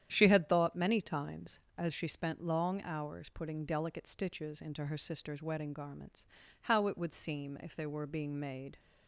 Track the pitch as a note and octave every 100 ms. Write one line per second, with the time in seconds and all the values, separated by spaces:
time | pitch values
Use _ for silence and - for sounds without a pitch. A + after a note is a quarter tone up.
0 | - - G3+ G3+ D#3+ F3 E3+ F3 F3+ A3+
1 | - D3+ D3+ D#3+ E3+ - _ - E3+ -
2 | D#3 - E3 - E3+ D#3+ F3 G3 F#3 D#3
3 | D3 F2 - - D#3+ D#3 D3+ D#3 E3 -
4 | - - F#3 - D3+ D3 D#3 D3 C#3+ D3+
5 | - D#3+ - C#3+ D#3 D#3 D3 D3 C#3+ D3
6 | - - - - - - - A3 G3+ -
7 | E3+ - - D3 C#3+ C#3 D#3 - D3+ D3+
8 | D3 D#3 D3 C#3+ C#3+ C3 C#3 - _ _